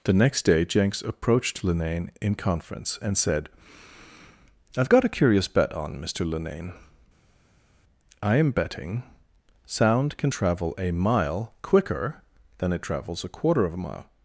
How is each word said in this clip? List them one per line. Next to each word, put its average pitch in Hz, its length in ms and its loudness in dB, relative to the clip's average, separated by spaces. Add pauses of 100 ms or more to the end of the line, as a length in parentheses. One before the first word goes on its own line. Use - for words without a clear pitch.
The 101 100 2
next 110 320 4
day 85 200 6
Jenks 98 380 0
approached - 580 -2
Linane 85 480 -2 (100)
in 101 140 -2
conference - 680 -4
and 98 120 -2
said: 76 340 -2 (1300)
"I've 131 140 0
got 254 160 6
a - 120 -4
curious 107 300 6
bet - 260 2
on, 78 280 -8
Mister 82 240 -4
Linane. 80 480 -6 (1500)
I 107 140 2
am 156 120 4
betting 95 540 -4 (640)
sound 123 520 0
can 139 140 0
travel 87 500 0
a 90 140 -2
mile 92 680 0
quicker 156 640 0 (360)
than 90 120 0
it 85 100 -2
travels 85 440 -6
a - 40 -8
quarter 156 360 0
of 82 80 -2
a 90 100 -8
mile." 55 260 -10 (160)